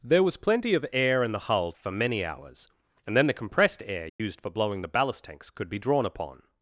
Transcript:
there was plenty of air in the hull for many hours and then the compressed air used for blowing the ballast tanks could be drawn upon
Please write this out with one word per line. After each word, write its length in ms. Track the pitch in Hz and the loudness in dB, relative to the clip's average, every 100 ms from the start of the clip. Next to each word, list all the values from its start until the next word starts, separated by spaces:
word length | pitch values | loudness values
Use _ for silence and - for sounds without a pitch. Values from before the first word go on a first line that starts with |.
there 200 | 120 170 | 6 4
was 120 | 190 | 6
plenty 380 | - - 233 233 | 2 0 0 2
of 100 | 170 143 | 0 0
air 320 | 131 131 127 | 0 2 4
in 80 | 117 | 2
the 140 | 104 | -2
hull 260 | - 107 87 | 0 0 0
for 180 | - 98 | -4 -6
many 320 | 95 120 110 | -2 0 0
hours 460 | 85 71 69 65 - _ _ _ | -4 -6 -14 -18 -18 _ _ _
and 140 | - 113 | 0 4
then 80 | 143 | 4
the 80 | |
compressed 480 | - 107 - 196 - | 0 -4 2 2 0
air 220 | - 92 80 | -8 -8 -8
used 340 | - 110 - | -6 -6 -6
for 120 | 101 | -8
blowing 300 | 95 107 98 | -2 -2 -2
the 60 | 87 | -2
ballast 360 | 123 135 - | 0 0 -4
tanks 260 | - 71 - | -14 -16 -18
could 200 | - 90 | -10 -8
be 100 | 101 | -4
drawn 260 | 113 143 110 | 0 0 0
upon 380 | - 76 64 _ _ | -4 -10 -12 _ _